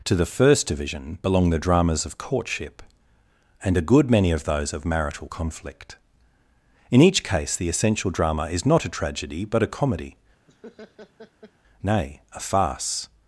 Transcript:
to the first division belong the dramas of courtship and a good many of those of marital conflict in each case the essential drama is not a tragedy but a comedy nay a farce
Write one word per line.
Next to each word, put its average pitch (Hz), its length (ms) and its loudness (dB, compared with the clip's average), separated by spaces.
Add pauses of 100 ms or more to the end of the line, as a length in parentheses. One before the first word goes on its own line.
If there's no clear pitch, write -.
to 104 100 2
the 85 100 2
first 135 400 4
division 73 560 -8
belong 92 300 4
the 80 80 0
dramas 85 460 2
of - 120 -12
courtship - 640 -6 (800)
and 92 140 2
a 87 40 2
good 123 280 4
many 98 220 4
of 78 140 -2
those 73 280 -2
of 76 100 -10
marital 78 440 -4
conflict - 720 -10 (920)
in 123 120 8
each 185 240 6
case 78 320 -2
the 87 120 -2
essential 107 400 0
drama 78 360 0
is 85 200 -4
not 151 200 2
a 90 100 -8
tragedy 73 480 -6
but 107 200 0
a 101 40 2
comedy 82 500 -4 (1700)
nay 95 400 -4 (100)
a - 60 -16
farce - 720 -4 (180)